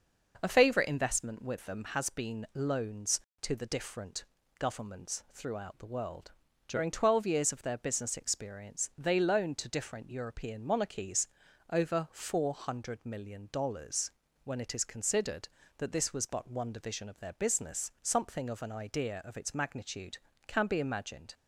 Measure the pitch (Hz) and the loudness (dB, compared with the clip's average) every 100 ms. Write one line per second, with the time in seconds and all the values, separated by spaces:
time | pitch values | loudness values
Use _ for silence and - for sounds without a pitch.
0 | _ _ _ - 185 - 262 220 - 143 | _ _ _ -4 6 10 10 8 4 2
1 | 127 - 117 110 127 113 - 101 107 143 | 2 2 -2 -6 -4 -4 -4 -6 -2 -2
2 | 135 - 113 113 110 135 143 135 110 107 | -2 -2 -4 -4 -6 -2 2 2 0 -4
3 | 104 - _ _ - 123 120 127 - - | 0 0 _ _ -2 -2 0 -4 -4 -8
4 | 95 - - _ _ _ 131 - 107 95 | -8 -10 -12 _ _ _ -2 -2 -10 -10
5 | 87 - - - 135 107 95 - 107 123 | -8 -8 -8 -10 -6 -4 -6 -12 -6 -4
6 | 101 92 - - _ _ - 151 165 - | -4 -6 -14 -20 _ _ -4 -2 0 4
7 | 220 226 208 156 143 143 127 120 139 - | 6 6 4 4 2 0 -4 -2 -2 -2
8 | 120 - - - 104 101 104 - - - | -2 -4 -2 -2 -4 -10 -10 -6 -6 -2
9 | 151 180 175 208 175 143 120 151 - 117 | 4 6 6 4 2 -2 -2 -4 -4 -12
10 | - 127 120 - 117 110 123 226 208 - | -8 -6 -6 -6 -6 -6 0 2 2 -2
11 | 95 90 - _ - - - 165 165 165 | 0 0 0 _ -20 -20 0 2 4 2
12 | 160 - - 180 147 139 - 123 117 113 | 0 -8 0 2 2 0 -4 -4 -6 -6
13 | 120 107 101 101 104 139 139 95 71 - | -6 -6 -6 -10 -6 -2 0 -2 -2 -2
14 | - _ _ _ - 127 117 117 - 117 | -2 _ _ _ -6 -4 -4 -2 -4 -2
15 | - 214 208 80 - _ - - 143 160 | 2 2 2 -4 -10 _ -20 -8 -2 0
16 | - 139 - 123 - 123 117 110 110 - | 0 0 -2 -2 -4 -4 -4 -4 -6 -6
17 | 104 98 95 - 220 - 85 - - _ | -8 -8 -10 0 2 2 0 -6 -8 _
18 | - 233 226 - 123 113 110 110 107 151 | 2 2 2 -4 -4 -4 -4 -6 -2 0
19 | 123 98 - 113 - 147 143 123 - 101 | 0 -2 -8 -8 -4 -2 -2 -4 -8 -8
20 | 90 - _ _ - 220 214 180 135 110 | -8 -12 _ _ -2 0 2 2 2 -2
21 | - - 85 - | -4 -14 -16 -20